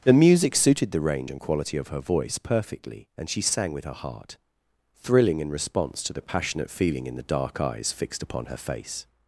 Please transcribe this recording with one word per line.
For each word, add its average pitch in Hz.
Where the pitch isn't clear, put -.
The 127
music 165
suited 139
the 85
range 69
and 67
quality 76
of 69
her 73
voice 71
perfectly, -
and 82
she 104
sang 95
with 71
her 71
heart 58
thrilling 113
in 76
response 73
to -
the -
passionate -
feeling 69
in 64
the 64
dark 67
eyes 58
fixed -
upon 60
her 64
face. -